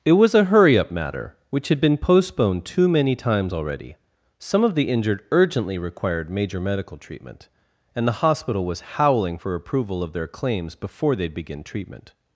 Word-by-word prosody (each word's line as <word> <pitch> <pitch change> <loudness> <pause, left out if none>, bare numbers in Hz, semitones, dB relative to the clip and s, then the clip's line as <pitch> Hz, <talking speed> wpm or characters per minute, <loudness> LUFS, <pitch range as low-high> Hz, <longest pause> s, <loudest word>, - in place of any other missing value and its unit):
It 160 - +5
was 220 +5 +6
a 215 -2 +7
hurry 190 -7 +7
up - - -2
matter, 80 -5 -7 0.2
which 140 0 -3
had 160 - +1
been 150 0 +4
postponed 145 - +2
too 180 - +2
many 140 -6 +2
times 105 -7 -2
already; 75 -6 -7 0.4
some 200 +3 0
of 230 -5 +3
the 145 -2 0
injured 110 -4 -1
urgently 130 - +2
required 85 -1 -5
major 100 0 -4
medical 100 +1 -5
treatment, - - -18 0.4
and 120 0 -2
the 120 +2 -2
hospital 125 - 0
was 90 -1 -8
howling 115 - +2
for 90 +2 -6
approval 95 -2 -4
of 80 -3 -7
their 80 -2 -5
claims 100 - -5
before 135 +8 -3
they'd 85 -7 -5
begin 75 -3 -10
treatment. - - -12
105 Hz, 180 wpm, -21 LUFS, 90-150 Hz, 0.4 s, a